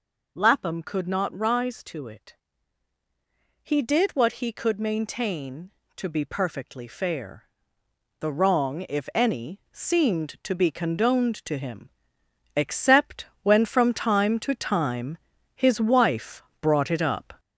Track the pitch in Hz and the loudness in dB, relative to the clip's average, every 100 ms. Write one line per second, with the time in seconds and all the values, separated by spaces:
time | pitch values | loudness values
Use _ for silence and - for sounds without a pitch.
0 | _ _ _ 156 208 269 170 165 - 196 | _ _ _ 2 2 2 0 -6 -4 -4
1 | 175 190 196 196 220 240 247 240 - 160 | -2 -2 -2 -2 0 0 -2 -8 -12 -10
2 | 123 107 - _ _ _ _ _ _ _ | -10 -14 -20 _ _ _ _ _ _ _
3 | _ _ _ _ _ _ - 294 233 294 | _ _ _ _ _ _ -2 -2 2 0
4 | 392 285 233 - 233 - 233 202 214 214 | 2 2 0 0 -8 -2 -4 -2 -2 -2
5 | 220 - 226 170 135 139 185 _ _ - | -4 -4 -4 -4 -6 -10 -14 _ _ -8
6 | 175 156 143 - 180 143 - 131 120 - | -4 -4 -4 -2 -2 -2 -10 -14 -14 -6
7 | 185 151 98 - _ _ _ _ _ _ | -4 -4 -8 -14 _ _ _ _ _ _
8 | _ _ 156 143 190 170 135 151 - 147 | _ _ -6 0 2 2 0 -4 -4 -6
9 | - - 240 131 120 196 _ - - 349 | -2 0 0 0 -6 -12 _ -12 -2 2
10 | 285 170 151 - - 180 175 - 165 165 | 2 2 -4 -8 -8 0 0 0 -4 0
11 | 233 254 247 220 - 139 131 101 104 _ | 2 2 0 -4 -6 -6 -6 -10 -16 _
12 | _ _ _ _ _ - 147 - - 269 | _ _ _ _ _ -4 -2 0 6 6
13 | - - - _ 202 208 226 254 240 233 | 4 -16 -18 _ 4 4 6 2 2 0
14 | 233 202 208 226 - 269 - 190 139 123 | 0 2 2 0 -2 -4 0 0 0 -2
15 | 127 165 _ _ _ _ 262 233 220 254 | -6 -8 _ _ _ _ 2 4 2 4
16 | 208 110 - - _ _ 156 147 139 165 | 4 0 -8 -20 _ _ 2 2 2 0
17 | 156 110 - - _ | 0 -2 -6 -20 _